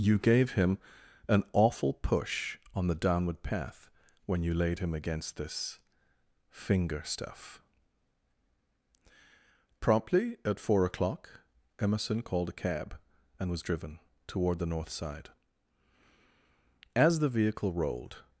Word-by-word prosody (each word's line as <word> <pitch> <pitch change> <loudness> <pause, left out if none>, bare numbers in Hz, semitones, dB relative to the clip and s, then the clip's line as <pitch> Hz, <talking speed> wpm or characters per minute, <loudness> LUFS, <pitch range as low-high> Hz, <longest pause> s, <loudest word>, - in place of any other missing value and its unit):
You 105 +1 +6
gave 120 +5 +5
him 95 -1 +3 0.5
an 100 -1 +5
awful 105 - +5
push - - -1 0.2
on 95 -2 -1
the 85 - +2
downward 85 0 0
path - - -6 0.3
when 90 -4 0
you 85 0 0
laid 85 +1 +1
him 85 -4 -2
against 80 0 -5
this - - -5 0.7
finger 85 -6 -1
stuff." - - -7 2.2
Promptly 180 - +3
at 105 -1 -1
four 100 -4 +4
o'clock 90 - -4 0.4
Emerson 105 +2 0
called 90 -5 -2
a - - -13
cab - - -4 0.4
and 95 -2 -2
was 85 -2 -3
driven 80 -2 -5 0.3
toward 90 -1 0
the 85 -1 -2
North 80 0 -5
Side. 75 -3 -7 1.7
As 165 +1 +6
the 150 -1 +3
vehicle 110 -4 +1
rolled 80 -8 -4
90 Hz, 120 wpm, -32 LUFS, 85-105 Hz, 2.2 s, You